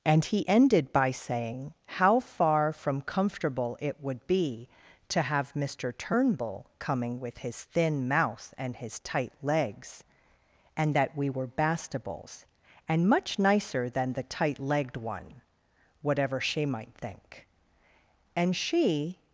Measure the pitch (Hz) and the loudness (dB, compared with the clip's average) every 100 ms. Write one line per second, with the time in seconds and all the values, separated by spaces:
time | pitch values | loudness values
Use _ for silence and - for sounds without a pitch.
0 | 160 156 - 208 - 214 269 196 135 139 | 6 4 4 -2 4 6 6 6 4 2
1 | 131 127 - 120 117 127 143 - - - | 2 -2 -6 -4 -4 -8 -12 -16 -14 2
2 | 185 240 - - 160 156 151 156 147 139 | 4 4 0 0 2 4 2 0 -4 -4
3 | - 190 196 - 156 127 120 120 143 - | -2 0 0 0 -4 -2 -4 -4 -6 -4
4 | 139 123 - 185 156 113 123 - - - | -8 -8 0 0 0 -4 -14 -20 -20 -20
5 | _ 180 135 147 131 147 139 - 127 - | _ -2 0 0 0 -4 -4 -4 -8 -6
6 | - 233 269 156 113 98 - _ - 131 | -2 2 2 2 -4 -6 -14 _ -4 -2
7 | 120 123 123 - 127 - - 170 160 147 | -2 -4 -8 -8 -8 -8 -4 0 2 0
8 | 127 147 139 113 - - 131 120 117 - | 0 2 0 -4 -16 -8 -8 -8 -12 -12
9 | - 147 123 _ 139 156 120 123 - - | -4 -4 -4 _ 0 0 0 -6 -20 -20
10 | - _ _ _ _ _ _ - 156 147 | -20 _ _ _ _ _ _ -2 2 2
11 | 135 147 139 131 131 - 156 165 - 135 | 2 0 -2 -2 -4 0 0 0 -4 -8
12 | 98 85 - - _ _ _ - - 160 | -6 -10 -12 -20 _ _ _ -18 -2 2
13 | 180 320 - - 196 208 - 131 123 131 | 4 4 0 0 4 2 0 -4 -2 -2
14 | 127 127 127 - 156 135 135 147 127 120 | -2 -4 -8 -2 -2 -2 -2 -2 -2 -6
15 | 110 95 - - _ _ _ _ _ _ | -8 -8 -12 -20 _ _ _ _ _ _
16 | 143 143 135 131 - - 147 117 110 - | -2 0 0 -2 -2 -2 -2 -4 -10 -12
17 | 113 - _ - _ _ _ _ _ _ | -12 -12 _ -20 _ _ _ _ _ _
18 | _ _ _ - 175 180 - 339 269 151 | _ _ _ 0 0 0 0 2 2 2
19 | 156 185 _ | -2 -8 _